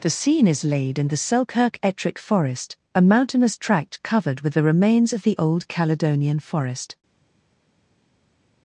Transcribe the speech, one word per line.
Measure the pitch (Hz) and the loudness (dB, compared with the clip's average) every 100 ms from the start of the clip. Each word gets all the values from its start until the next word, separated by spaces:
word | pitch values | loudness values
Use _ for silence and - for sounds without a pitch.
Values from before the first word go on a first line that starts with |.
The | 165 | -4
scene | - 277 320 208 | -2 0 4 2
is | 143 | 2
laid | 151 143 135 139 | -2 -2 -2 -2
in | 143 | -2
the | |
Selkirk | 151 - 240 254 233 247 - | -4 -2 -2 0 0 -2 0
Ettrick | 196 185 170 - | -4 -2 -8 -8
Forest, | - 208 139 123 - - _ | -2 0 0 -4 -12 -18 _
a | 185 | 2
mountainous | 185 220 262 247 240 - | 4 4 2 2 0 -2
tract | - 185 123 - | -2 -2 -2 -14
covered | - 226 156 131 | -2 -2 -2 -4
with | 147 | -2
the | 156 | 0
remains | 151 165 202 233 233 | 2 4 4 4 2
of | 226 | 0
the | 220 190 | -2 0
old | 160 170 - | 0 0 -4
Caledonian | - 160 156 160 143 143 151 | -2 -2 0 0 2 0 -2
Forest. | - 160 127 123 - - _ _ _ _ _ _ _ _ _ _ _ _ _ _ _ _ _ | -4 -4 -4 -8 -14 -20 _ _ _ _ _ _ _ _ _ _ _ _ _ _ _ _ _